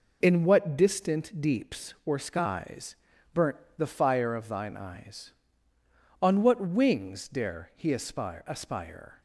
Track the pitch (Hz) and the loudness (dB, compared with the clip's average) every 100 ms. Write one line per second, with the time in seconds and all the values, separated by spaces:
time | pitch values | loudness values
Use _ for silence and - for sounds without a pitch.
0 | _ _ 180 175 165 196 165 139 196 - | _ _ 4 4 6 4 4 2 2 2
1 | - 156 - 165 147 117 - - - - | -4 -4 -4 -2 0 0 -4 -14 -16 -10
2 | - 143 - 180 170 90 - - - - | -4 -4 -4 -2 -2 -4 -8 -14 -16 -18
3 | _ _ _ 170 156 - - - 151 - | _ _ _ 2 2 0 -16 -4 -4 2
4 | 139 127 120 117 107 101 104 101 98 87 | 2 4 0 -4 -6 -6 -6 -10 -12 -14
5 | - - - _ _ _ _ _ _ _ | -16 -18 -20 _ _ _ _ _ _ _
6 | _ _ 185 196 233 240 190 190 269 135 | _ _ 2 6 4 4 0 2 4 2
7 | 95 95 - 139 104 82 87 _ 160 123 | -2 -12 -8 -4 -4 -6 -14 _ -2 -2
8 | - - 101 85 - 143 - 110 117 117 | -4 -8 -8 -8 -12 -12 -8 -8 -8 -16
9 | - - | -20 -20